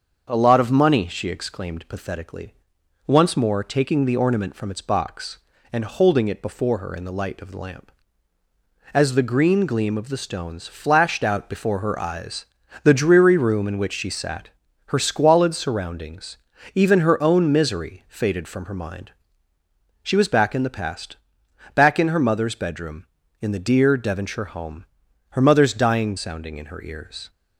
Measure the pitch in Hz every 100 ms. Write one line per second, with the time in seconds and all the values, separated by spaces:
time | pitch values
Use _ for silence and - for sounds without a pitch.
0 | _ _ - 120 120 127 120 135 151 139
1 | 87 - 95 87 - - 90 82 - 101
2 | - 85 82 90 87 _ _ _ _ _
3 | - 143 175 - 113 101 101 139 135 151
4 | 131 120 127 117 95 - 104 95 - 98
5 | - - - - _ _ _ 117 107 -
6 | 185 135 107 95 101 - 123 110 95 87
7 | 90 92 98 - 92 92 90 85 _ _
8 | _ _ _ _ _ _ _ _ _ 139
9 | 143 127 120 123 165 196 185 117 107 107
10 | 117 135 - 98 85 82 - - 147 151
11 | 170 - 110 101 - 98 117 98 107 -
12 | 87 85 - - - _ _ - 151 135
13 | 151 175 180 180 117 107 101 101 98 -
14 | 98 - 85 82 - _ _ _ _ 139
15 | - - 151 170 175 165 - 107 87 85
16 | 78 82 - - _ _ - 190 190 196
17 | 160 160 151 180 165 147 143 90 80 -
18 | _ - 107 90 82 95 92 95 85 87
19 | 95 _ _ _ _ _ _ _ _ _
20 | - 190 208 117 104 135 131 - 80 85
21 | - - _ _ _ _ - - 147 147
22 | 160 165 120 107 117 - 87 80 82 78
23 | - _ _ _ 110 98 92 127 135 135
24 | 110 95 98 - 104 85 82 78 - _
25 | _ _ _ 127 135 151 139 110 120 113
26 | 107 98 - 80 80 76 71 87 - 78
27 | - - - _ _